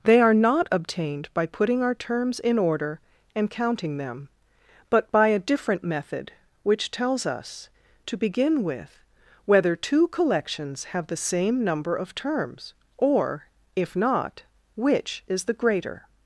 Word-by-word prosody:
They 230 +1 +9
are 225 -2 +8
not 230 +10 +5
obtained 160 -4 -3
by 170 - +1
putting 230 +9 0
our 245 0 +2
terms 245 +1 -3
in 235 0 +2
order 155 -5 0 0.4
and 210 -1 0
counting 220 -11 -2
them, 135 0 -9 0.6
but 225 -1 +3
by 215 0 +7
a 210 -1 +3
different 215 -3 -1
method, 150 -4 -5 0.3
which 210 +1 +1
tells 250 +1 -1
us, - - -7 0.4
to 235 - -4
begin 255 - +1
with, - - -7 0.4
whether 190 -4 +5
two 290 - +3
collections 150 - -2
have 175 -3 -5
the 170 - -5
same 200 +10 0
number 170 -2 -1
of 185 0 -7
terms, 295 +2 -5 0.2
or, 260 - +2 0.3
if 180 -2 -2
not, 235 +8 0 0.3
which 260 +4 0
is 185 -1 -2
the 235 +4 -2
greater. 215 -6 -1
210 Hz, 150 wpm, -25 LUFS, 170-240 Hz, 0.6 s, They